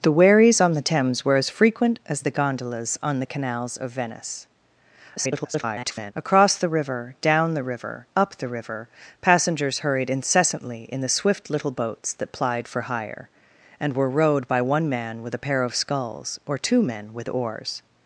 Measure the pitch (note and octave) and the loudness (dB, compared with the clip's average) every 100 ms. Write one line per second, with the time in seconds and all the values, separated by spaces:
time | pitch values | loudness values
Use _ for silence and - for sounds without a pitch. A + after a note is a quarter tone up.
0 | D#3+ D3+ F#3 G#3+ A#3 A3+ F3+ D3+ - D#3 | 4 6 8 10 8 6 4 2 2 2
1 | C3 B2 D3 C3+ C#3 - A3 A3 A#3 A3+ | 2 0 2 2 2 4 4 4 0 0
2 | - D3 D3 D3 C#3 C3 B2 A#2 A2+ - | -6 -4 -2 0 0 -2 -6 -6 -6 -4
3 | D3+ C3+ C3 C#3+ C3 A#2+ B2 A#2 A#2+ B2 | -2 -2 -4 -4 -4 -4 -6 -8 -8 -6
4 | A#2 A#2+ - - - _ _ _ _ _ | -8 -8 -14 -14 -16 _ _ _ _ _
5 | - - C3+ D3 D3+ D3+ A#2 G#2+ B2 - | -18 -6 -4 -4 -4 -4 -4 -6 -8 -10
6 | G#2 D#3 - F#3+ G3+ - F3 D#3+ C#3 B2 | -10 -10 2 4 6 4 0 -2 -2 -6
7 | A#2+ C3+ D#3 D#3 E3 D#3 B2+ B2 A2+ A#2 | -8 -2 2 2 2 0 -4 -6 -8 -12
8 | A#2+ F#3+ G3 - B2+ A#2+ A2+ A2 A#2 - | -4 0 0 -2 -8 -6 -8 -10 -10 -20
9 | - _ - F3 - D3+ C#3 - D3+ C3+ | -20 _ 4 4 4 0 -2 -2 -2 0
10 | B2+ C3+ - F#3 F3 D3+ A#2+ A#2 A2+ C3+ | 0 -2 2 2 2 -2 -10 -14 -10 -6
11 | B2+ - G3 G3 - D3 D3 B2+ A#2 - | -2 0 0 0 -2 -4 -4 -4 -4 -4
12 | - - A2 - C3 A#2+ A#2+ B2 A#2 A#2+ | -10 -8 -10 -2 -2 -2 -4 -8 -4 -6
13 | G#2+ - - _ _ _ - - D3 C3 | -6 -12 -16 _ _ _ -20 -6 -2 0
14 | C3+ C#3 D#3 C#3+ C3 B2+ B2 D3 D#3+ B2 | 0 4 4 2 2 0 2 0 0 -2
15 | A2+ A2+ A#2 A#2+ C#3+ C3+ B2 - - C#3 | -4 -8 -8 -6 -2 -2 0 -4 -4 -4
16 | A#2+ F2+ C3 - - C#3 - B3 E3+ A2 | -4 -8 -12 -12 -6 -6 2 2 2 -4
17 | G#2 A#2 A#2 B2+ A#2 G#2+ - - _ _ | -10 -10 -6 -4 -4 -6 -10 -12 _ _